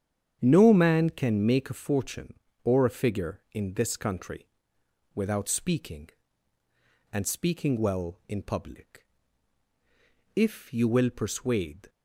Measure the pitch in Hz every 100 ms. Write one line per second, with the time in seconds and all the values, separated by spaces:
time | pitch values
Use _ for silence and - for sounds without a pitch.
0 | _ _ _ _ 123 160 226 196 170 160
1 | 160 - 127 104 107 131 - 123 - 139
2 | - - - - _ _ - 127 127 -
3 | 127 98 82 - _ 110 98 95 113 -
4 | 113 92 - 78 _ _ _ _ _ _
5 | _ - 98 104 101 - - 165 - 78
6 | 73 _ _ _ _ _ _ _ _ _
7 | _ 104 98 - 175 165 151 117 107 92
8 | 87 90 - 101 - 98 - 58 - -
9 | _ _ _ _ _ _ _ _ _ _
10 | _ _ _ - 113 - - 117 117 123
11 | 127 - 107 - 127 113 82 82 - _